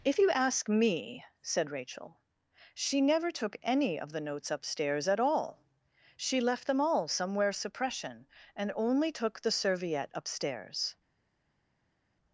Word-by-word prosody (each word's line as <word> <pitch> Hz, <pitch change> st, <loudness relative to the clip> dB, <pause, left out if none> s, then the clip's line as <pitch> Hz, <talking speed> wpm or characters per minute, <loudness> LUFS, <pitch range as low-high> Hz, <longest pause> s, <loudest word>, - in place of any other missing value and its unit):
"If 275 Hz, +5 st, +2 dB
you 390 Hz, -3 st, +7 dB
ask 260 Hz, -5 st, +2 dB
me," 220 Hz, +1 st, +2 dB, 0.2 s
said -, -, -1 dB
Rachel, -, -, -10 dB, 0.5 s
"she 275 Hz, 0 st, +1 dB
never 325 Hz, +5 st, +3 dB
took 215 Hz, -9 st, -4 dB
any 265 Hz, +3 st, +2 dB
of 145 Hz, -, -9 dB
the 160 Hz, -, -4 dB
notes 145 Hz, -1 st, -6 dB
upstairs 150 Hz, +1 st, -2 dB
at 195 Hz, -, +4 dB
all; 280 Hz, +6 st, +1 dB, 0.6 s
she 260 Hz, -, +1 dB
left 245 Hz, +2 st, 0 dB
them 275 Hz, 0 st, +3 dB
all 295 Hz, -, +2 dB
somewhere 200 Hz, +5 st, +1 dB
suppression 200 Hz, -, -5 dB, 0.3 s
and 205 Hz, -1 st, -3 dB
only 260 Hz, +8 st, +2 dB
took 225 Hz, -6 st, -4 dB
the 225 Hz, -, 0 dB
serviette 180 Hz, -8 st, 0 dB
upstairs." -, -, -3 dB
225 Hz, 135 wpm, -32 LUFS, 185-275 Hz, 0.6 s, you